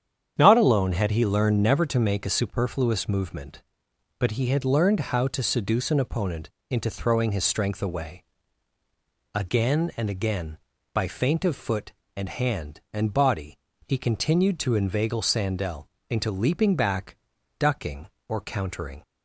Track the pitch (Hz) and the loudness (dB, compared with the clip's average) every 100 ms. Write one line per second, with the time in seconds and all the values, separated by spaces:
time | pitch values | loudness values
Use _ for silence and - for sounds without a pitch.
0 | _ _ _ - 156 226 175 107 92 87 | _ _ _ 6 8 8 6 4 2 0
1 | 104 107 107 101 107 104 104 143 165 127 | 2 2 2 2 4 4 4 2 0 0
2 | 107 101 98 - 117 - 120 - 123 110 | 0 0 -2 -4 -2 -2 -2 0 0 0
3 | - 98 92 78 73 - _ _ _ _ | -2 -2 -2 -6 -12 -16 _ _ _ _
4 | _ _ 120 110 123 139 131 139 185 208 | _ _ -4 -2 0 0 2 2 2 2
5 | 135 123 131 - - 120 95 117 - 147 | 0 0 0 -2 -2 -2 0 0 2 0
6 | 127 120 98 82 82 _ _ 120 113 - | 0 -2 -2 -4 -8 _ _ -4 -4 -2
7 | 120 117 113 101 - - 101 - 98 82 | 2 2 2 0 -2 0 -2 -2 -4 -4
8 | 80 85 _ _ _ _ _ _ _ _ | -8 -14 _ _ _ _ _ _ _ _
9 | _ _ _ 104 95 117 117 151 165 - | _ _ _ -6 -2 0 0 0 -2 -4
10 | 107 95 110 98 82 78 _ _ _ 107 | -4 -2 -2 -2 -6 -10 _ _ _ -4
11 | 95 - 127 160 185 147 - 110 - _ | -4 -2 -2 0 -2 -4 -4 -4 -6 _
12 | _ - 95 - 123 98 76 73 _ 107 | _ -8 -8 -4 -4 -4 -8 -14 _ -4
13 | 107 117 139 95 71 - _ _ - 135 | 0 2 2 0 -8 -20 _ _ -4 -2
14 | 127 110 - 170 190 175 127 110 98 104 | -2 -2 0 2 2 0 0 2 2 0
15 | 110 92 - 113 98 92 95 76 - _ | 0 -2 -2 -2 -2 -2 -4 -6 -14 _
16 | _ 113 117 95 120 180 208 156 107 98 | _ -4 -2 0 0 2 2 2 0 -2
17 | - _ _ _ _ _ 147 143 - 71 | -6 _ _ _ _ _ 0 0 -6 -8
18 | 85 _ - 110 - 104 95 - 73 69 | -14 _ -8 -6 -4 -6 -4 -6 -10 -12
19 | _ _ | _ _